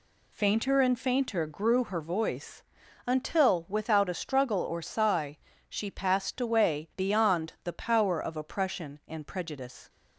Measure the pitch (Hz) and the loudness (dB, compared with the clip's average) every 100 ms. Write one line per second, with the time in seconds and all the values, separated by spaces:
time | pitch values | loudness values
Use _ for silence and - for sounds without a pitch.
0 | _ _ _ - 202 220 262 269 254 247 | _ _ _ -2 0 2 2 2 4 2
1 | 262 254 262 190 156 151 220 247 233 180 | 0 0 0 -2 -4 -2 2 2 0 -4
2 | 156 190 208 131 - - _ _ - - | -2 -2 0 -4 -10 -20 _ _ -20 -10
3 | - 254 - 330 269 180 170 208 214 202 | -2 -2 0 4 4 4 0 -4 2 2
4 | 190 170 - 269 262 202 151 170 - - | 2 -2 0 0 2 0 -2 -4 -4 0
5 | 214 180 147 147 _ _ _ - 196 - | 2 0 -4 -10 _ _ _ -8 -6 -4
6 | 190 190 - - 233 226 196 147 160 - | 0 0 -2 -4 0 4 4 0 -6 -4
7 | 190 208 220 170 160 - - - - 226 | 0 2 4 2 -2 -8 -8 -8 0 2
8 | 202 165 - 156 151 - 190 - 151 147 | 2 0 -2 -6 -6 -2 -2 -2 -8 -10
9 | _ 156 147 190 165 139 123 - - _ | _ -8 -6 -6 -6 -6 -8 -12 -20 _
10 | _ | _